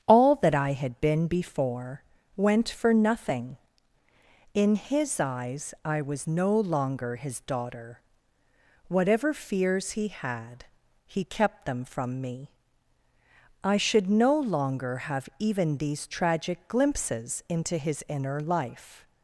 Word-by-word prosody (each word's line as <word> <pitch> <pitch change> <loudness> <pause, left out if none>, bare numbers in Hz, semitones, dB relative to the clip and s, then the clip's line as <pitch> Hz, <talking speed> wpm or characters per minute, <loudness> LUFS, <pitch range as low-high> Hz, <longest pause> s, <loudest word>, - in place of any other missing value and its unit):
All 250 +6 +10
that 165 - +4
I 140 -1 +2
had 130 -3 -5
been 155 +2 +2
before 135 -7 -3 0.3
went 210 +3 +4
for 230 -1 +2
nothing. 215 - +1 1.0
In 205 0 +4
his 290 +7 -1
eyes 125 0 -4
I 155 -1 0
was 145 -1 -6
no 185 +6 +2
longer 135 - -1
his 125 -2 -7
daughter. 120 -3 -7 0.9
Whatever 210 +12 +3
fears 190 -7 -1
he 215 -1 -2
had 120 - -8 0.4
he 195 - -4
kept 205 +2 -1
them 125 -3 -4
from 130 -1 -6
me. 130 +3 -9 1.1
I 200 +1 +3
should 205 -1 +4
no 245 +8 +6
longer 135 - -2
have 135 -2 -5
even 190 -9 0
these 145 0 -4
tragic 170 0 -2
glimpses 235 - 0
into 170 0 -1
his 155 -1 -4
inner 140 0 -4
life. 160 -4 -4
155 Hz, 125 wpm, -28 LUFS, 130-205 Hz, 1.1 s, All